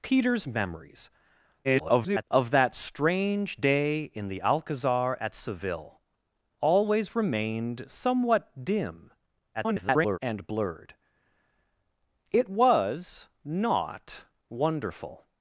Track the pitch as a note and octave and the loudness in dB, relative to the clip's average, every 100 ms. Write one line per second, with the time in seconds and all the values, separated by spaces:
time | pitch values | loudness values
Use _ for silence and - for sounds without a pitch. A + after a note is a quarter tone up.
0 | - C4 B3 A#3+ - A2+ F#2+ E2 - - | 2 2 4 0 -2 -2 -2 -4 -12 -20
1 | - _ _ _ _ _ C3+ C3+ - B2 | -20 _ _ _ _ _ 2 2 4 2
2 | A#2+ G3+ - C3 A#2 C#3 B2+ - - - | 4 -2 2 2 4 2 2 -2 -12 -2
3 | D3+ F#3 G3+ G3+ G3 - C#3 C#3+ D3 D3+ | 0 0 -2 -2 -4 -2 2 2 0 -4
4 | D3+ A2 G2+ F#2+ G2 D3+ - C#3 C3+ B2 | -6 -8 -6 -2 0 0 -2 -4 0 0
5 | B2+ C3 A2 - - F2+ F#2+ E2 - _ | 0 -2 -6 -6 -8 -6 -4 -6 -8 _
6 | _ _ _ _ _ _ C#3+ F#3 G#3 G#3+ | _ _ _ _ _ _ 2 2 2 0
7 | G#3 A#3 G#3 G#2+ A2 A2 A#2 A#2+ - - | 0 -2 0 0 -2 -2 -4 -6 -10 -4
8 | B3+ B3+ A#3+ A3 - C3+ B2+ G#3 A2 E2+ | 0 0 2 0 0 -10 -4 -2 -2 -8
9 | E2+ _ _ _ _ A2 A3 G3+ F#2 C3 | -20 _ _ _ _ -6 -2 2 4 4
10 | G#2+ F#2 B2+ G#2+ F#2 A2 G2 D#2+ - - | 4 0 -2 -4 -2 0 0 -4 -14 -20
11 | _ _ _ _ _ _ _ _ _ _ | _ _ _ _ _ _ _ _ _ _
12 | _ _ _ A3+ B3+ G3 B3+ D#3+ G2 D3 | _ _ _ 0 0 4 6 6 2 -4
13 | F3+ - - _ C#3+ E3+ A3+ A#2 D#2 - | -8 -16 -18 _ -6 -2 0 0 -2 -10
14 | - - - _ _ A#2+ D#3 D#3 G#2+ - | -16 -20 -20 _ _ -2 0 0 -4 -8
15 | E2+ - _ _ | -12 -14 _ _